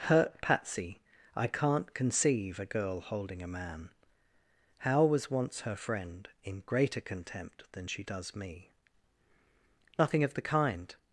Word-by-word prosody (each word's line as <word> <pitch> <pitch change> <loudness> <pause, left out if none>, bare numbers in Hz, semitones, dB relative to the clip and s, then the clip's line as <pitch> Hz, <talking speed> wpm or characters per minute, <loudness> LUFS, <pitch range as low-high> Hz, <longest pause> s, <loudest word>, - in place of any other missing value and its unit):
"Hurt 160 0 +5
Patsy! 90 +3 0 0.4
I 115 - +1
can't 145 +4 +1
conceive 120 - +2
a 100 - -5
girl 95 -3 -3
holding 95 -1 -7
a - - -9
man 90 -2 -9 0.9
how 140 +4 +6
was 150 -3 +3
once 130 -1 -2
her 115 -4 -4
friend 95 -3 -6 0.2
in 95 0 -9
greater 125 +6 +1
contempt 90 -3 -11
than 95 -1 -10
she 100 +2 -5
does 95 -4 -7
me." 95 -3 -11 1.3
"Nothing 160 -1 +5
of 140 0 +1
the - - -4
kind. 130 - +1
100 Hz, 140 wpm, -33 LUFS, 90-135 Hz, 1.3 s, how